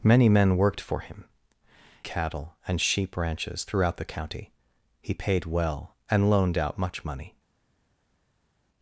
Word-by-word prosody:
Many 115 +1 +8
men 100 -3 +6
worked 100 +1 +2
for - - -4
him; - - -16 0.8
cattle 80 0 -5
and 90 -2 -1
sheep 95 -2 +1
ranches 85 +1 -3
throughout 95 -4 0
the - - -5
county; 80 0 -9 0.5
he - - -4
paid 95 -3 -1
well 80 -3 -3
and 105 -1 +4
loaned 95 -4 +3
out 75 -1 -2
much 90 -1 -4
money. 75 -4 -9
90 Hz, 135 wpm, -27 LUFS, 80-100 Hz, 0.8 s, Many